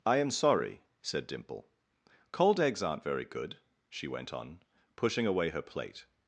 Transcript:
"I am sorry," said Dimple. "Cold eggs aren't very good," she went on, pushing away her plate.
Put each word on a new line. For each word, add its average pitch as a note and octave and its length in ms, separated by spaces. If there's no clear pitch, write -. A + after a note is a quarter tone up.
"I A#2+ 140
am C#3+ 140
sorry," F#2+ 500
said - 240
Dimple. B1 400
"Cold F#3 300
eggs C3+ 200
aren't D#2 220
very C2+ 220
good," - 320
she - 180
went B1+ 260
on, C2 280
pushing A#2 320
away F2+ 220
her D2+ 140
plate. - 420